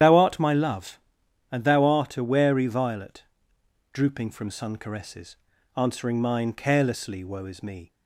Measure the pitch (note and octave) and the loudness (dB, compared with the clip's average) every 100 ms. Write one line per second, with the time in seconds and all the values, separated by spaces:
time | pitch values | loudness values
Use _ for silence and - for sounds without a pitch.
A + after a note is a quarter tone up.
0 | D#3 E3+ F#3 - D#3 D3 D3+ G2 - - | 8 8 6 2 0 2 0 -4 -10 -20
1 | _ _ _ _ _ B2+ A#2 D3 C#3+ D3+ | _ _ _ _ _ -2 2 4 4 2
2 | C3+ - A#2+ C#3 C#3+ C3+ B2+ A#2 B2+ G#2+ | -2 -6 0 2 4 2 0 -2 -4 -6
3 | G2 - _ _ _ _ _ _ _ - | -12 -20 _ _ _ _ _ _ _ -2
4 | C#3 C#3 A2 - G#2 - A2+ G#2+ A2+ G#2 | -2 0 -8 -6 -10 -8 -8 -8 -10 -10
5 | - - E2+ - _ _ _ - B2+ - | -12 -18 -20 -20 _ _ _ -2 -2 -2
6 | A#2+ A#2 A#2+ A#2+ A#2 A2+ C#3 C#3+ C3 A2 | -4 -2 0 -2 -2 -4 0 2 2 -4
7 | - F#2+ F#2 G2 F#2+ F#2 G#2 F#2+ E2+ _ | -8 -10 -10 -10 -10 -12 -12 -12 -18 _